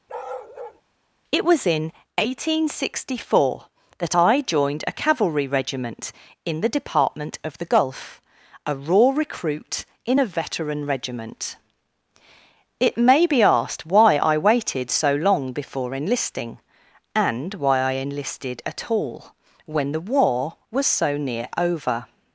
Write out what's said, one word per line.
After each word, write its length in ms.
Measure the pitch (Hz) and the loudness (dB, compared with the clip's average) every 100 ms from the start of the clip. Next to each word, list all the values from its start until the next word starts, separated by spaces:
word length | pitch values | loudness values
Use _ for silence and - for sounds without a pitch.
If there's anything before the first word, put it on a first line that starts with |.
| _ 494 - - 427 - - _ _ _ _ _ _ | _ -14 -10 -12 -14 -16 -16 _ _ _ _ _ _
It 120 | 294 | -2
was 220 | - 339 180 | 2 2 2
in 240 | 156 160 - _ - | 0 -2 -10 _ -4
eighteen 520 | 247 262 - 320 311 | -4 -4 -2 0 -2
sixty 540 | - 269 - - 254 | -2 -6 -6 -8 -10
four 440 | - - 135 - - _ _ _ | 2 2 4 -2 -14 _ _ _
that 180 | - | 0
I 280 | 175 180 277 | 4 4 4
joined 420 | 262 156 143 147 - | 2 0 0 -2 -6
a 60 | |
cavalry 560 | - 302 311 185 151 135 | -2 -2 2 2 0 0
regiment 640 | 135 135 131 123 113 - - - _ | -2 -2 -4 -6 -8 -14 -16 -20 _
in 160 | - 156 | -6 -2
the 80 | 220 | 0
department 720 | 285 - - 165 - 151 - | -2 0 2 2 0 -8 -6
of 140 | 160 - | -10 -8
the 100 | 175 | 2
Gulf, 540 | 226 131 127 - - _ _ _ - - | 2 2 -4 -16 -20 _ _ _ -8 -6
a 100 | 139 | -4
raw 340 | 139 190 247 | 2 4 6
recruit 760 | 269 302 - 165 147 - - - _ | 4 -4 -4 -4 -4 -8 -12 -12 _
in 160 | - 262 | 0 0
a 60 | |
veteran 600 | 233 165 - - 151 151 | 2 -2 -6 -4 -4 -4
regiment. 680 | 143 135 - 120 113 - - - _ _ _ _ _ _ _ - _ _ _ _ | -2 -4 -4 -8 -8 -10 -12 -12 _ _ _ _ _ _ _ -20 _ _ _ _
It 160 | 247 - | 0 4
may 280 | 240 285 | 4 6
be 160 | 339 262 | 4 6
asked 460 | 196 123 135 - 160 | 6 4 2 -8 2
why 300 | 196 220 147 | 6 6 6
I 200 | 156 151 | 2 2
waited 540 | 185 240 - 135 127 | 2 2 0 -4 -2
so 240 | - 147 | 0 2
long 380 | 143 180 180 131 | 2 2 2 -2
before 420 | 127 135 139 123 | -6 -6 -4 -4
enlisting, 640 | 135 160 247 - - 117 - _ _ _ _ _ | -4 -2 -2 -2 -6 -10 -12 _ _ _ _ _
and 400 | 214 147 113 165 | -2 0 -2 -6
why 240 | 196 139 131 | -2 2 2
I 140 | 131 | 2
enlisted 680 | 135 139 143 135 - 127 123 - | -2 -4 -4 -8 -8 -8 -6 -8
at 240 | - - | -10 -2
all, 400 | 220 139 - - _ _ _ | -2 -2 -8 -16 _ _ _
when 280 | - 156 143 | -4 -2 0
the 100 | 156 | -2
war 540 | 185 277 175 123 147 - _ | 0 2 2 2 -4 -8 _
was 160 | - | -2
so 320 | - - 156 147 | -2 0 0 0
near 320 | 139 117 117 | -2 -4 -4
over. 520 | - 175 165 - 117 123 _ _ | -2 0 0 -2 -4 -6 _ _